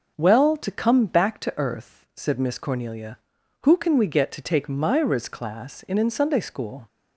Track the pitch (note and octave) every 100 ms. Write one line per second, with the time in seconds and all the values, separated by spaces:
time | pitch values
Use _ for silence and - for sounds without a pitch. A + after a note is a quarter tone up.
0 | _ - E3+ A#3 D4+ D#4 - - A#3 B3+
1 | G#3+ E3+ G3+ - - - C#3 A#2 - _
2 | _ - - B2+ C3 - - B2 A#2+ A2+
3 | A2 - _ _ _ _ C#4 F4 E4+ C#4+
4 | G3 C#3+ C#3 - - D#3 - C#3 D#3+ C#4
5 | C#4+ B2+ - - A2+ A2+ B2 - - G3+
6 | A3+ - D4 C#4 - - A2 C3 A2+ _
7 | _